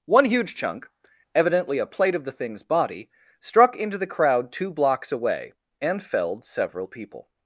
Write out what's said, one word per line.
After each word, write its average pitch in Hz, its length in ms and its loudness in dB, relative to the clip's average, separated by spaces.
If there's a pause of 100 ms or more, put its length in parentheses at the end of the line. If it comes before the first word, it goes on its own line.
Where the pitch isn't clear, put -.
One 247 200 6
huge 233 300 0
chunk, 101 340 -6 (460)
evidently 165 420 2
a 113 80 0
plate 190 300 0
of 156 80 -4
the 131 80 -8
thing's 113 320 -10
body, 113 480 -2 (280)
struck 240 360 4
into 202 240 -6
the 185 80 -4
crowd 131 440 2
two 190 200 -6
blocks 139 400 0
away, 107 420 -4 (260)
and 185 220 -4
felled 104 420 -4
several 92 440 -6
people. 98 420 -16 (160)